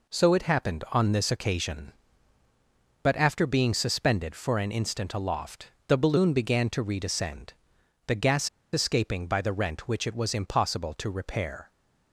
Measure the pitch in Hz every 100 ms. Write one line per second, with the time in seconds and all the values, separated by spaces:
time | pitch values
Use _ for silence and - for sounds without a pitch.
0 | _ - 175 185 - 143 104 80 - 123
1 | 110 104 - 123 107 87 - 73 71 -
2 | _ _ _ _ _ _ _ _ _ _
3 | 139 - 147 - 156 135 127 107 123 -
4 | 139 104 80 - - 113 101 113 107 -
5 | 95 107 95 78 - - - _ - 135
6 | 156 151 185 135 110 120 117 - 104 98
7 | 95 - 85 67 - _ _ _ _ _
8 | - 110 131 143 - _ _ 160 - 127
9 | 107 95 87 98 101 95 92 80 - 113
10 | 120 113 110 110 95 123 107 - 82 73
11 | 113 92 - 113 82 69 - _ _ _
12 | _